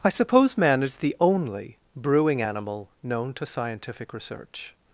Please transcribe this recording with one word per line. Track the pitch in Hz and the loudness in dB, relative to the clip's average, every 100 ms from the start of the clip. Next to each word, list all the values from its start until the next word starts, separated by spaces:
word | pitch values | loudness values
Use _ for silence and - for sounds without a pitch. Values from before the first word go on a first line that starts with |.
"I | 196 | 0
suppose | - 240 247 269 - | 2 4 6 4 4
man | 160 135 | 4 4
is | 135 - | 0 -2
the | 147 - | -4 2
only | 175 190 135 98 98 - _ | 2 4 -2 -6 -10 -16 _
brewing | 135 139 147 156 135 | -6 2 2 4 0
animal | 110 104 104 104 98 _ | -2 -4 -6 -8 -10 _
known | 123 120 123 | -6 -4 -4
to | 131 - | -8 -8
scientific | - 117 110 - - 117 | -6 -6 -8 -12 -12 -12
research. | 113 - 120 107 - - _ _ | -12 -12 -14 -14 -16 -18 _ _